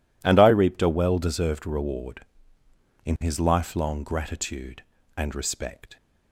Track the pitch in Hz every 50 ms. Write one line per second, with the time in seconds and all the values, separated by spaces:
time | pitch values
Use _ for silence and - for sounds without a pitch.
0 | _ _ _ _ - 92 92 92 104 113 117 104 95 92 - - 92 87 78 82
1 | 87 90 92 90 82 85 78 - 87 80 76 73 - - 76 73 73 71 65 64
2 | 62 64 62 - - _ _ - _ _ _ _ _ _ _ _ _ _ _ _
3 | _ - 82 - - 85 76 82 85 85 85 87 85 - - 87 78 73 76 73
4 | 69 - 82 80 80 - 80 - - - - 67 64 65 65 - _ _ _ _
5 | _ _ _ - 78 73 71 71 67 - - _ - - - _ - _ - _
6 | _ _ _ _ _ _